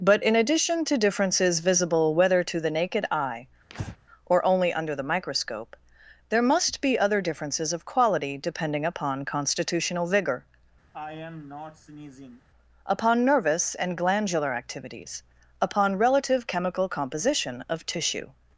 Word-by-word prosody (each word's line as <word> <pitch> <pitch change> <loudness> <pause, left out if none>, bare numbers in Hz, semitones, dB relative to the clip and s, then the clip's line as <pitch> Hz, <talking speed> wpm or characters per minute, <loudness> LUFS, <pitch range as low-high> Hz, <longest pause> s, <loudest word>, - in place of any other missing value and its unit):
But 200 +3 +5
in 220 - +4
addition 320 +8 +2
to 290 -1 +1
differences 190 -5 +2
visible 170 -3 +2
whether 180 +1 +4
to 170 0 -4
the 160 -1 -2
naked 180 +7 -2
eye, - - -3 0.8
or 180 0 +3
only 185 -1 +3
under 160 -2 -4
the 140 +1 -7
microscope, 180 +2 -3 0.5
there 225 +2 +3
must 300 +9 +2
be 265 -4 +1
other 205 +1 +2
differences 160 -2 -3
of 170 -1 -7
quality 160 - +1
depending 155 -1 -4
upon 140 -5 -4
constitutional 170 +4 -1
vigor, 180 - 0 2.4
upon 230 +4 +2
nervous 240 - +2
and 180 -1 -4
glandular 180 -5 0
activities, - - -10 0.4
upon 200 -1 +1
relative 260 +3 +2
chemical 185 0 -2
composition 145 - -2
of 165 0 -5
tissue. 170 -3 -3
180 Hz, 125 wpm, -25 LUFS, 160-210 Hz, 2.4 s, But